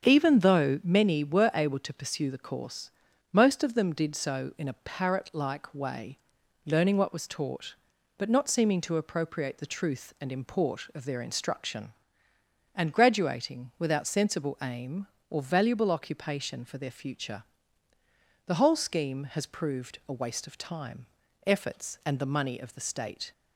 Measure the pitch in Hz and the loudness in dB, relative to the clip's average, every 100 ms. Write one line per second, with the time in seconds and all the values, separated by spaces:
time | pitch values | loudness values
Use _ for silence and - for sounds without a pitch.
0 | - 285 330 262 185 180 139 139 170 190 | 8 8 8 8 8 6 4 2 4 4
1 | 214 151 143 175 220 156 151 135 - - | 4 2 2 2 4 2 0 -2 -8 -10
2 | 135 - 143 131 - 127 120 - - _ | -8 -4 -4 -4 -8 -8 -8 -12 -16 _
3 | _ _ _ 190 262 - 285 233 190 151 | _ _ _ 6 6 6 0 2 0 0
4 | 156 151 147 135 131 - 143 - - - | -2 -2 -4 -4 -6 -6 -8 -8 -14 -2
5 | 185 190 - 160 139 143 - 143 135 127 | 0 0 -4 -6 -4 -6 -10 -8 -6 -6
6 | 107 139 _ _ _ _ - 156 185 202 | -12 -16 _ _ _ _ 0 2 4 2
7 | 196 165 - - 135 - - - _ _ | 0 -2 -10 -6 -6 -6 -12 -20 _ _
8 | _ _ 196 247 - - 214 185 - 165 | _ _ 0 2 2 2 2 2 0 -4
9 | 151 170 165 - 139 - 143 - 170 131 | -2 -4 -4 -4 -6 -6 -10 -4 -4 -4
10 | - _ 135 131 127 - 151 - - 151 | -10 _ -8 -8 -6 -2 0 -2 -12 -10
11 | 127 123 120 - - - - 110 104 _ | -8 -6 -6 -6 -4 -6 -6 -10 -12 _
12 | _ _ _ _ _ _ _ - 165 180 | _ _ _ _ _ _ _ -2 0 6
13 | 247 214 156 123 - 127 123 _ 165 147 | 6 6 0 -2 -8 -12 -14 _ -2 -2
14 | - 202 208 175 143 - 131 123 127 170 | 0 0 2 0 -4 -6 -8 -8 -8 -10
15 | 196 _ _ 156 135 180 220 226 208 165 | -10 _ _ -6 0 2 4 2 0 0
16 | - 165 - 143 - 123 120 135 135 - | -4 -10 -6 -6 -6 -10 -10 -10 -10 -10
17 | 139 - - 104 - _ _ _ _ _ | -12 -10 -10 -12 -14 _ _ _ _ _
18 | _ _ _ _ - 170 285 320 - 170 | _ _ _ _ -4 4 4 4 0 -2
19 | 139 131 143 156 - - 160 131 123 - | -2 -4 -6 -6 -8 -6 -4 -4 -8 -16
20 | - 127 120 - - - - 165 127 - | -12 -6 -6 -6 -10 -16 -12 -10 -10 -12
21 | 120 _ _ _ - 196 - - - - | -18 _ _ _ 0 0 0 -8 -14 -4
22 | 151 139 135 147 135 123 123 - - - | 0 0 0 0 -2 -6 -12 -10 -8 -6
23 | 113 - - _ _ | -8 -8 -14 _ _